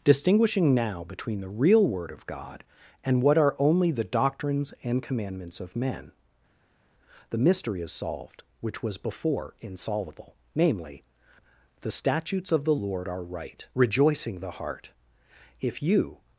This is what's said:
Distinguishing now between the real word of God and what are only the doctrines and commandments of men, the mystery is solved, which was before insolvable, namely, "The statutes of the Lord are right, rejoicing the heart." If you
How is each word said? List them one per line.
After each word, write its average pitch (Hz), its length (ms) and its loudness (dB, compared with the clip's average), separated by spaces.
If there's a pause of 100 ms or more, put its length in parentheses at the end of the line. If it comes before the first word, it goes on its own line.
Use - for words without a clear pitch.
Distinguishing 185 680 4
now 107 300 0
between 98 380 -8
the 95 80 -8
real 170 360 4
word 90 260 -4
of 73 140 -16
God - 380 -10 (400)
and 127 180 2
what 143 160 6
are 147 220 4
only 170 320 2
the 117 120 -2
doctrines 139 720 -2 (100)
and 123 200 -2
commandments 95 560 -6
of 90 160 -10
men, 95 360 -4 (1200)
the 110 80 -4
mystery 120 440 2
is 82 100 -4
solved, 78 500 -6 (180)
which 110 220 -6
was 104 160 -4
before 110 600 -4
insolvable, 98 760 -6 (200)
namely, 92 480 0 (800)
"The 113 100 -2
statutes 165 640 0
of 147 100 2
the 151 120 4
Lord 98 360 -2
are 90 160 -4
right, 87 480 -10
rejoicing 123 640 4
the 90 120 -6
heart." 73 400 -8 (680)
If 123 200 -4
you 147 380 0 (200)